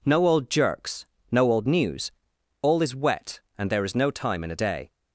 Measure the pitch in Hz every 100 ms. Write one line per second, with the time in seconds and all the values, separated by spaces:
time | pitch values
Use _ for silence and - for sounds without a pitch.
0 | 139 156 180 160 127 151 120 69 - -
1 | - _ _ 120 127 113 113 170 107 67
2 | - _ _ _ _ _ - 165 151 131
3 | 143 107 - - _ - 101 104 98 113
4 | 143 - 127 90 82 85 107 78 67 _
5 | _